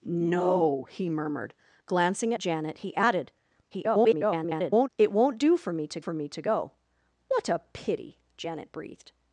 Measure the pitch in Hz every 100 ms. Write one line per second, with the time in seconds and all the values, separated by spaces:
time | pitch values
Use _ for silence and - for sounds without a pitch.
0 | - 170 170 175 180 180 160 139 127 -
1 | 180 156 151 143 110 - _ _ - 180
2 | 175 196 226 233 180 160 156 - 190 -
3 | 226 185 131 _ _ _ _ 190 214 208
4 | 226 160 208 165 165 160 170 220 269 -
5 | 208 202 262 226 294 349 - 165 151 165
6 | 160 160 147 - 139 190 - _ _ _
7 | _ _ _ 508 - 170 _ - - 180
8 | - - _ - 170 156 - - - -
9 | - _ _